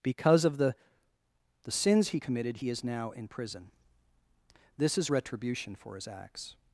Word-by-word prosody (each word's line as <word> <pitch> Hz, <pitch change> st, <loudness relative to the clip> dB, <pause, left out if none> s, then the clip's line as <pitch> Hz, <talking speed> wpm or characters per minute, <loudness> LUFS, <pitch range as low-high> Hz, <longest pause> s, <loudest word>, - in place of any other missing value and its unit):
Because 160 Hz, +6 st, +5 dB
of 150 Hz, -4 st, +2 dB
the 135 Hz, -3 st, +2 dB, 0.9 s
the -, -, -11 dB
sins 205 Hz, 0 st, +5 dB
he 160 Hz, -, -2 dB
committed 120 Hz, -5 st, -4 dB
he 125 Hz, -, -5 dB
is 120 Hz, 0 st, -5 dB
now 115 Hz, -2 st, -4 dB
in 110 Hz, -3 st, -13 dB
prison. 105 Hz, -7 st, -10 dB, 1.1 s
This 155 Hz, +5 st, +1 dB
is 160 Hz, -6 st, 0 dB
retribution 120 Hz, -6 st, -3 dB
for 110 Hz, 0 st, -16 dB
his 95 Hz, -, -10 dB
acts. -, -, -13 dB
125 Hz, 160 wpm, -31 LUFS, 115-150 Hz, 1.1 s, Because